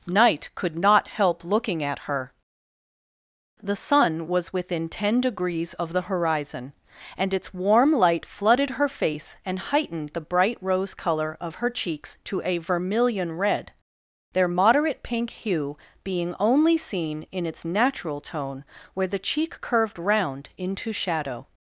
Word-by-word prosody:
Knight 195 -3 +4
could 175 -4 -3
not 200 +5 +5
help 175 -4 +1
looking 200 -4 0
at 145 0 -2
her. 135 -3 -4 1.3
The 200 0 -2
sun 170 - +3
was 180 +1 -1
within 175 -3 -3
ten 210 +7 +1
degrees 180 -9 -2
of 170 -1 -5
the 180 0 +1
horizon, 155 -7 -2 0.4
and 190 +2 0
its 190 - -5
warm 215 +10 +5
light 175 - +4
flooded 240 +7 +3
her 285 +2 +1
face 155 - -3
and 185 0 -3
heightened 170 - -1
the 155 0 -7
bright 185 +6 +3
rose 190 0 -1
colour 155 -2 -2
of 165 -2 -7
her 240 - 0
cheeks 170 -11 -5
to 190 - -3
a 180 -1 0
vermilion 185 +2 0
red, 200 +5 -1 0.6
their 185 -1 +4
moderate 230 - +4
pink 235 0 -2
hue 150 -12 -3 0.3
being 175 -2 -2
only 295 - +5
seen 160 - -4
in 185 -2 -3
its 160 - -6
natural 175 - 0
tone 135 -3 -7 0.3
where 190 0 0
the 195 +1 -3
cheek 310 - -2
curved 225 -6 0
round 170 -8 0
into 195 +4 -4
shadow. 155 - -2
185 Hz, 150 wpm, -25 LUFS, 165-215 Hz, 1.3 s, not